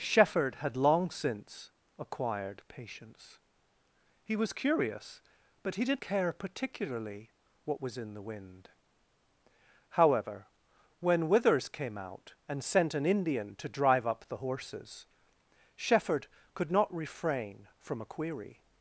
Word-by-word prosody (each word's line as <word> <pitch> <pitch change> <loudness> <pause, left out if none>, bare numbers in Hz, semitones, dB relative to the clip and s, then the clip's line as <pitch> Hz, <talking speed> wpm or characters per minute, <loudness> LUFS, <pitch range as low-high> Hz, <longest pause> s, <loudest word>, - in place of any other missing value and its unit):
Shefford 185 - +5
had 145 -3 -4
long 155 +6 +4
since 105 -3 -6 0.3
acquired 100 -5 -5
patience. - - -16 0.9
He 220 - -2
was 220 0 0
curious, 315 - -1 0.4
but 190 -1 -3
he 235 +6 0
did 275 0 0
care 190 -4 0
particularly 115 - -7 0.3
what 150 -2 -4
was 130 -1 -6
in 110 -4 -9
the 105 - -11
wind. 95 -3 -13 1.2
However, - - +4 0.5
when 175 -2 +3
Withers 220 +5 +5
came 125 -8 -7
out 95 -1 -12 0.2
and 140 -2 -5
sent 170 -6 +3
an 145 0 -1
Indian 160 - +1
to - - -8
drive 130 -3 +4
up 115 0 -2
the - - -7
horses 130 0 -8 0.7
Shefford - - +2 0.3
could 160 - -3
not 205 +3 +4
refrain 135 - -4
from 115 - -7
a - - -10
query. 155 -6 -8
140 Hz, 130 wpm, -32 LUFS, 110-180 Hz, 1.2 s, Shefford